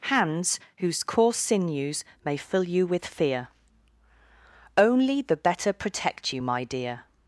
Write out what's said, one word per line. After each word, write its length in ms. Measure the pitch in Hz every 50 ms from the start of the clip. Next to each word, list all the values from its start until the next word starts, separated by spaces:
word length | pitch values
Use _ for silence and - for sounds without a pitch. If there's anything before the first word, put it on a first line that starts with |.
| -
Hands 540 | - 269 254 196 160 156 165 180 - - - - - _ -
whose 240 | 185 175 165 - -
coarse 340 | - - 233 226 233 233
sinews 640 | - - - 240 196 180 170 151 143 139 143 151 - - - - _ _
may 100 | 147 147
fill 280 | 139 - - - 185 185
you 240 | 175 175 180 185
with 180 | 175 180 175 -
fear 440 | - - - 170 139 131 123 123 - _ _ _ _ _ _ _ _ _ _ _ _ _ _ _ _ - - - - - - - - _
Only 460 | - 202 226 247 254 262 262 277 285
the 160 | 262 - 160
better 360 | 151 - 175 175 - - 208 196
protect 600 | _ - 208 - - - 165 - - - -
you, 80 | 135 131
my 240 | 127 127 123 123
dear! 420 | 127 120 135 127 123 123 120 120 - _ _ _ _